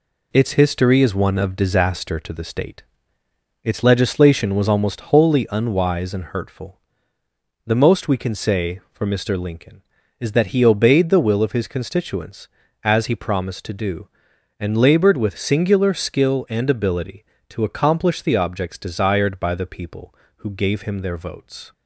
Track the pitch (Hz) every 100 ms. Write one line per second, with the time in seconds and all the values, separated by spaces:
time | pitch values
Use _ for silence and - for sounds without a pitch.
0 | _ _ _ 135 131 - 143 - 123 135
1 | 131 98 98 98 98 92 95 95 90 90
2 | - 78 - 82 85 - - - _ _
3 | _ _ _ _ _ _ 113 - 123 123
4 | 123 - 147 139 101 98 104 104 104 -
5 | - 147 165 147 113 104 117 95 90 87
6 | 90 95 85 92 - _ 95 _ _ _
7 | _ _ _ _ _ _ - 113 143 190
8 | - 131 123 107 - 95 85 95 _ _
9 | 101 101 - 95 90 85 - 98 _ _
10 | _ _ 117 113 110 131 120 104 117 147
11 | 165 185 113 101 107 123 113 131 120 180
12 | - 92 87 - - _ _ _ 110 110
13 | 113 117 - 98 92 - - 101 107 87
14 | 98 _ _ _ _ _ 104 110 127 165
15 | 190 156 107 - - 143 180 196 196 185
16 | - - 135 135 - 113 131 120 101 87
17 | 87 101 _ _ _ - 107 - 147 160
18 | 180 - - 107 90 92 90 - 92 85
19 | 98 101 101 92 87 90 92 - 87 92
20 | 90 _ _ _ 107 98 98 104 - 101
21 | 92 87 85 - _ - - _